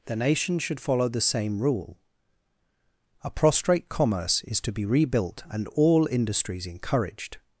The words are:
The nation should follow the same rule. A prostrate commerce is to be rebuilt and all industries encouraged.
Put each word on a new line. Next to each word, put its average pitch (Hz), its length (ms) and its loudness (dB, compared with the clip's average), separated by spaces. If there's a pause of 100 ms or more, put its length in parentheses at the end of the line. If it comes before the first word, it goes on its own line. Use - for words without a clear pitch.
The 117 100 -6
nation 151 440 0
should 151 200 -4
follow 127 280 2
the 117 140 -2
same 107 400 0
rule. 113 360 -2 (1300)
A 127 60 -6
prostrate - 580 2
commerce 98 560 0
is - 180 -4
to 117 100 -4
be 104 120 -4
rebuilt 120 680 0
and 107 180 -4
all 160 380 4
industries 104 580 -2
encouraged. 90 720 -4 (220)